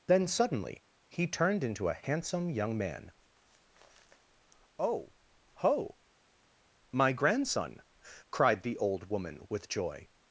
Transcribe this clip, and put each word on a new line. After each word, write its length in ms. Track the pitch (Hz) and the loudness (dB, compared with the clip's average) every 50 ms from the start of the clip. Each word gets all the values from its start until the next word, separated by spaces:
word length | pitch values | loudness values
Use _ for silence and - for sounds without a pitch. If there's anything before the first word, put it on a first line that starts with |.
| _ | _
Then 200 | - 180 190 185 | 4 4 4 4
suddenly 540 | 180 - - 233 226 160 107 85 58 - - _ _ _ _ _ _ | 2 2 0 0 2 0 -2 -4 -6 -10 -14 _ _ _ _ _ _
he 180 | - - 175 | -4 -4 -2
turned 360 | - - - 165 185 208 202 139 | -2 0 0 2 2 2 0 -2
into 240 | 117 104 - 101 | -2 -2 0 0
a 120 | 85 78 - | 0 0 -2
handsome 500 | - - 143 170 170 - - 175 175 175 | -4 -4 -4 -2 -2 -4 -4 -4 -4 -2
young 260 | 143 107 104 113 113 | -2 -2 -2 -2 -2
man. 360 | 110 101 87 69 52 - 85 - _ _ _ _ _ _ _ _ _ _ _ _ - - - - - - _ - _ _ _ _ _ _ _ - _ _ _ _ - | -2 -2 -4 -4 -8 -14 -16 -20 _ _ _ _ _ _ _ _ _ _ _ _ -20 -20 -20 -20 -20 -20 _ -20 _ _ _ _ _ _ _ -20 _ _ _ _ -2
"Oh! 340 | 170 220 220 110 69 - _ _ _ _ _ _ _ _ _ | -2 -2 -2 -4 -8 -12 _ _ _ _ _ _ _ _ _
Ho! 400 | - - 202 285 254 - - - _ _ _ _ _ _ _ _ _ _ _ _ _ _ _ _ _ _ _ | 2 2 4 4 4 -2 -6 -10 _ _ _ _ _ _ _ _ _ _ _ _ _ _ _ _ _ _ _
My 220 | - 127 135 131 131 | 2 4 4 4 4
Grandson!" 720 | 127 139 156 214 277 277 - - 110 85 65 - - - _ _ _ - - - - - _ | 4 2 2 4 2 0 0 0 -2 -2 -2 -8 -16 -20 _ _ _ -20 -20 -20 -20 -16 _
cried 320 | - - 143 123 110 98 - | 2 4 4 4 4 4 0
the 140 | 123 117 | -6 -2
old 320 | - 110 101 98 90 95 95 | 0 0 0 0 -2 -2 -2
woman 380 | 104 98 92 82 76 - - - | -2 -2 -2 -6 -8 -12 -8 -6
with 200 | 107 101 - - | -6 -6 -6 -6
joy. 400 | - 107 90 82 73 69 78 - _ _ _ _ | -4 -2 -2 -4 -4 -8 -16 -18 _ _ _ _